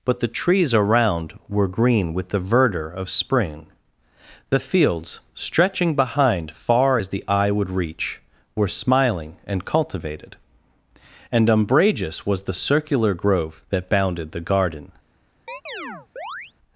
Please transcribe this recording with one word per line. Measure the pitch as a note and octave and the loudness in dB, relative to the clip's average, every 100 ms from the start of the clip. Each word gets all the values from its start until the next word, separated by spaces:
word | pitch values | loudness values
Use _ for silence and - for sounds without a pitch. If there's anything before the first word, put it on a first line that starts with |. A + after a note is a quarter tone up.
But | - B2 | -2 -2
the | A#2 | -2
trees | - - G3 D#3 | -2 0 2 4
around | A2+ G2+ A#2 A2+ E2+ D#2+ - - | 2 4 4 2 0 -4 -12 -4
were | G2+ G2 | 0 0
green | F#2 B2 A#2 E2+ | 2 2 2 0
with | E2+ F#2 | -4 -2
the | G2+ | -4
verdure | F#2 A#2+ C3 E2+ D#2+ | 0 2 2 0 -6
of | F2+ F#2+ | -8 -4
Spring; | - - C3 F2+ D2+ E2 _ _ _ _ _ - - _ | -4 0 0 0 -6 -16 _ _ _ _ _ -20 -20 _
the | C3+ | -4
fields, | - F#3+ C3+ E2+ D#2+ - _ | 0 2 2 2 -8 -16 _
stretching | - - - - - E3+ | -10 -2 2 2 0 -2
behind | C#3+ B2+ C#3 C3+ F#2 D#2+ | 0 -2 2 2 2 -4
far | - - A#2+ C3+ | -8 0 2 4
as | B2+ F#2 | 0 -2
the | G2 - | -6 -2
eye | G2+ G2+ | 0 2
would | G#2 F#2 | 0 -2
reach, | F#2 E2 - - - _ _ _ | -2 -4 -6 -10 -10 _ _ _
were | - G2+ | -2 -2
smiling | - - C3 C3 F2+ D#2 E2+ | -2 0 2 2 -2 -8 -14
and | - G2 | -6 -6
cultivated; | - D#3+ D3+ F2 E2 D#2 - - _ _ _ _ _ _ _ - - | -2 -2 -2 -6 -8 -10 -14 -20 _ _ _ _ _ _ _ -20 -2
and | A#2 A2 | 2 4
umbrageous | A2 G#2 C3+ G3+ C#3 E2 - | 4 4 4 4 0 -6 -4
was | - F#2+ | -2 -2
the | - | -2
circular | F#2 - D3 - C3+ A2 | -6 0 0 2 0 2
grove | F2 G#2 F#2 D#2+ - _ | 2 2 2 0 -8 _
that | F#2 F2+ | -4 0
bounded | G2+ F#2+ E2+ D#2+ | 0 0 -2 -6
the | F2 | -8
garden. | E2+ G2 F#2 D2+ D2 _ _ _ _ _ - C#5 D#5+ A4+ F#4+ F#4+ A#4+ C5+ G5+ - - _ _ | 0 0 0 -4 -16 _ _ _ _ _ -18 -16 -14 -14 -14 -16 -18 -16 -12 -14 -16 _ _